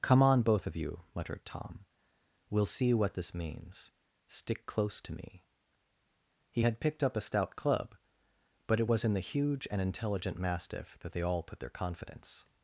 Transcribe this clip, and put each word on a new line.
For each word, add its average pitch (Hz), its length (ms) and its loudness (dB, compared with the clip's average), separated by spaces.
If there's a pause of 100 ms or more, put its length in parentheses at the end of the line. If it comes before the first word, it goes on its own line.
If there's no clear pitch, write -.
"Come 135 220 6
on 135 180 6
both 110 240 2
of 85 100 -6
you!" 78 260 -4 (120)
muttered - 320 -6
Tom. - 400 -10 (640)
"We'll 104 160 2
see 123 280 2
what 107 200 2
this - 200 -4
means. 82 580 -6 (360)
Stick - 380 -6
close - 340 0
to - 140 -8
me." - 300 -12 (1040)
He 117 140 2
had 113 180 2
picked 151 240 -2
up 131 140 2
a 107 40 2
stout - 360 0
club; - 400 0 (680)
but 110 140 2
it 113 80 2
was 113 180 2
in 107 100 4
the 98 60 2
huge 143 520 -2
and 101 100 0
intelligent 95 560 -2
mastiff - 640 -4
that - 140 -8
they 87 100 -2
all 87 200 0
put - 180 -12
their 62 80 -6
confidence. - 760 -8 (180)